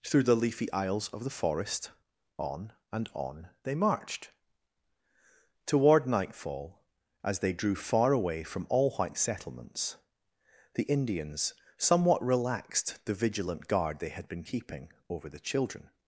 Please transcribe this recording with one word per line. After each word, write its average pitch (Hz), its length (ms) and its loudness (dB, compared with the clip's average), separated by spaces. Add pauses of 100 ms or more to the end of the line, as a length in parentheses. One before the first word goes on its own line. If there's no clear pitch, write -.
Through 139 200 4
the 120 120 8
leafy 117 360 -2
aisles 98 380 -2
of 107 140 -8
the 127 60 -4
forest, - 600 -2 (460)
on 80 360 -8 (180)
and 110 220 -4
on 73 360 -8 (140)
they 131 120 -4
marched. - 540 -2 (1400)
Toward 147 420 6
nightfall 87 720 -2 (420)
as 98 160 -2
they 95 140 2
drew 98 220 0
far 117 360 2
away 87 320 0
from 90 260 -6
all 131 220 2
white - 260 -2
settlements, - 800 -6 (760)
the 120 100 -2
Indians 92 680 -2 (240)
somewhat 175 460 4
relaxed 123 840 -2
the 107 80 0
vigilant 98 540 -2
guard 80 320 0
they 80 100 -4
had - 180 -10
been 85 160 -8
keeping 80 480 -8 (200)
over 78 200 -6
the 73 120 -14
children. - 500 -4 (180)